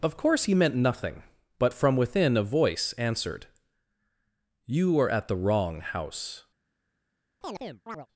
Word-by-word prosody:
Of 160 0 -1
course 315 -1 +2
he 200 -3 +2
meant 165 -7 +4
nothing, 125 0 -1 0.4
but 125 0 +2
from 140 -2 +3
within 125 +3 +2
a 110 - +3
voice 140 +11 0
answered: 115 -1 -4 1.2
'You 165 +4 +1
are - - +2
at 110 -2 -2
the 100 - -2
wrong 95 -4 -1
house.' - - -8
125 Hz, 125 wpm, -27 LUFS, 110-160 Hz, 1.2 s, meant